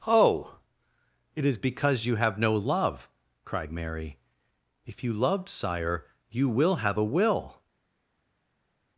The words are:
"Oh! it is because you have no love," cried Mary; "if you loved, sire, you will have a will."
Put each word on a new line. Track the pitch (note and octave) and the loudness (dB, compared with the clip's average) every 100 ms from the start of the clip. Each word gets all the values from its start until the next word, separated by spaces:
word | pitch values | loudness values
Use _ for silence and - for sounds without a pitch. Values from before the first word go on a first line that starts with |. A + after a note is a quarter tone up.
| - | 4
"Oh! | A3+ E3 E2 - - _ _ _ _ _ _ _ | 6 6 4 -4 -18 _ _ _ _ _ _ _
it | - | -2
is | C#3+ A2 | 0 0
because | - - C#3+ B2+ | -4 0 0 2
you | A#2 | 0
have | A2 A2+ G2+ | 2 0 2
no | A2+ | 2
love," | G#2+ G#2+ F3+ C#3 D2 - _ _ _ | 2 0 0 0 -4 -18 _ _ _
cried | - F#2 D#2 | -6 -6 -4
Mary; | E2 E2 D#2+ D#2 - _ _ _ _ _ _ | -6 -4 -4 -8 -12 _ _ _ _ _ _
"if | - - | -18 -6
you | B2 | -4
loved, | G#2+ C3 F#3+ F#3 | 0 0 0 -4
sire, | - F#2+ F2 E2+ E2+ - _ _ | -6 -4 -2 -2 -2 -6 _ _
you | A2+ C3+ | -2 0
will | A2+ E3 D#3+ | 2 2 2
have | G#2+ G2+ | 0 0
a | |
will." | G#2+ D3 A3+ C3 C#2+ - _ _ _ _ _ _ _ _ _ _ _ _ _ | 0 0 0 -2 -6 -20 _ _ _ _ _ _ _ _ _ _ _ _ _